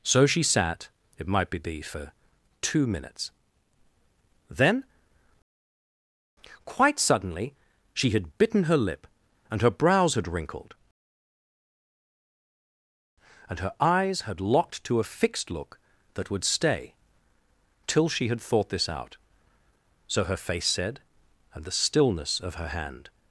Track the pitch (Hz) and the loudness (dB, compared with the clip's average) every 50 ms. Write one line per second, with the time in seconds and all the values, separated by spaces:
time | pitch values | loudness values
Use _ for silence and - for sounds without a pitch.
0 | _ - - 123 139 143 - 170 151 - - - 90 82 82 - - - _ _ | _ 2 4 6 6 6 4 0 2 2 2 2 2 0 -2 -6 -12 -20 _ _
1 | _ _ _ - - 87 98 98 90 - - 85 - 85 80 76 76 - - 78 | _ _ _ -10 -4 0 0 0 0 0 -4 -6 -6 -8 -8 -8 -10 -10 -10 -10
2 | 71 69 _ _ _ _ _ _ _ _ _ _ - - - 156 139 120 98 76 | -12 -12 _ _ _ _ _ _ _ _ _ _ -6 -2 0 0 0 0 -2 -6
3 | 65 - _ - - - _ _ _ _ _ _ _ _ _ _ _ _ _ _ | -6 -12 _ -12 -12 -12 _ _ _ _ _ _ _ _ _ _ _ _ _ _
4 | _ _ _ _ _ _ _ _ _ _ - - 131 165 220 262 - _ _ _ | _ _ _ _ _ _ _ _ _ _ 2 4 4 4 4 2 -4 _ _ _
5 | _ _ _ _ _ _ _ _ _ _ _ _ _ _ _ _ _ _ _ _ | _ _ _ _ _ _ _ _ _ _ _ _ _ _ _ _ _ _ _ _
6 | _ _ _ _ _ _ _ _ - - - - _ - - - 254 294 294 - | _ _ _ _ _ _ _ _ -20 -20 -20 -20 _ -12 2 4 4 4 4 2
7 | - - 135 110 - 92 80 85 110 139 _ _ _ _ _ _ _ _ _ - | 2 4 4 2 2 -4 -4 -6 -6 -8 _ _ _ _ _ _ _ _ _ 0
8 | - 123 101 107 87 78 _ _ 214 226 - 208 180 156 170 147 110 92 73 - | 2 2 2 2 0 -2 _ _ 2 4 4 0 2 4 2 2 2 0 -2 -6
9 | - - _ _ _ _ _ _ _ _ 113 101 117 120 107 - 151 170 190 196 | -12 -20 _ _ _ _ _ _ _ _ -2 2 2 2 2 4 2 4 4 4
10 | 180 165 135 120 85 - 85 85 78 - - 73 - - - _ _ _ _ _ | 4 2 2 0 -2 -2 -4 -4 -6 -6 -10 -14 -14 -16 -20 _ _ _ _ _
11 | _ _ _ _ _ _ _ _ _ _ _ _ _ _ _ _ _ _ _ _ | _ _ _ _ _ _ _ _ _ _ _ _ _ _ _ _ _ _ _ _
12 | _ _ _ _ _ _ _ _ _ _ _ _ _ _ _ _ _ _ _ _ | _ _ _ _ _ _ _ _ _ _ _ _ _ _ _ _ _ _ _ _
13 | _ _ _ _ _ _ - - - - 95 87 - 95 - _ 143 165 175 185 | _ _ _ _ _ _ -20 -20 -12 -12 -8 -6 -6 -6 -2 _ 2 2 2 2
14 | 190 190 190 - - 110 95 80 95 101 123 156 - - - - _ - 123 113 | 0 -2 -4 -4 -6 -8 -6 -4 0 2 2 2 2 0 -10 -14 _ -2 0 0
15 | 107 - - - - 226 - - - - 90 78 71 _ - _ _ _ _ _ | 0 -2 0 0 0 0 0 -6 -8 -8 -8 -10 -10 _ -18 _ _ _ _ _
16 | _ _ _ - 92 - 98 95 - - - - - 156 113 73 64 - _ _ | _ _ _ -10 -6 -4 -4 -4 -2 -2 -2 0 0 0 0 -2 -6 -14 _ _
17 | _ _ _ _ _ _ _ _ _ _ _ _ _ _ _ _ _ - - 151 | _ _ _ _ _ _ _ _ _ _ _ _ _ _ _ _ _ -2 0 0
18 | 160 165 - - 131 107 120 113 - - 123 110 101 _ - 92 - - 80 69 | 0 0 -2 -2 -2 -2 -4 -4 -2 0 0 0 0 _ -4 -4 -4 -4 -6 -8
19 | 58 - - _ _ _ _ _ _ _ _ _ _ _ _ _ _ _ _ _ | -10 -12 -18 _ _ _ _ _ _ _ _ _ _ _ _ _ _ _ _ _
20 | _ - - 110 95 - 95 - - - 87 87 - - - - 87 104 139 - | _ -2 -2 -2 0 0 -4 -4 -4 -6 -4 -2 -2 -2 -2 0 -2 -4 -4 -8
21 | _ _ _ _ _ _ _ _ _ _ _ 76 78 - - - - - - 151 | _ _ _ _ _ _ _ _ _ _ _ -14 -10 -6 -4 -2 -2 2 4 4
22 | 143 127 92 80 73 - - - - 90 - - 82 80 78 85 76 71 65 62 | 4 4 2 0 -2 -4 -4 -4 -4 -6 -8 -8 -8 -6 -6 -6 -6 -8 -10 -14
23 | 65 - _ _ _ _ | -20 -20 _ _ _ _